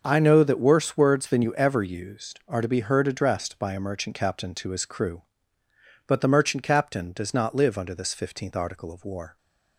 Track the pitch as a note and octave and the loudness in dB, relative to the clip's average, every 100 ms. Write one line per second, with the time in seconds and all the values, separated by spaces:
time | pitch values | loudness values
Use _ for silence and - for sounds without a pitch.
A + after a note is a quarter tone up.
0 | B2+ D3+ D3+ D#3 C#3+ B2+ B2+ D#3+ - - | 2 4 8 8 6 4 4 4 2 2
1 | C#3+ C#3 - B2+ A2+ - C#3 C3+ F#2+ F2 | 4 4 2 2 2 2 2 2 -2 -6
2 | F#2 G#2+ - - - B2 A#2 B2 G#2 C3+ | -12 -14 -16 -18 -6 -4 0 -2 2 2
3 | C#3 C3 C#3 G2+ - - G2+ F#2+ G2 G2+ | 2 0 0 0 -6 -6 -6 -4 -6 -6
4 | - - G2 - F#2 F2+ F#2+ F#2 - - | -8 -4 -4 -4 -10 -8 -8 -6 -8 -4
5 | G2 E2 _ _ _ _ _ _ - _ | -4 -4 _ _ _ _ _ _ -20 _
6 | - C3 C3+ C#3+ D3 C#3 - D3 - G2+ | -4 0 4 4 2 -4 0 0 0 -8
7 | F2 F#2 G#2 C3 A2+ B2+ C#3 G2+ F2+ F2+ | -8 -8 -4 -2 -2 0 0 0 -8 -8
8 | F#2+ - F2+ - F#2+ F#2 F2 - F2 E2+ | -8 -8 -10 -8 -8 -4 -6 -8 -14 -12
9 | G2 F#2 E2 _ _ _ _ | -12 -12 -12 _ _ _ _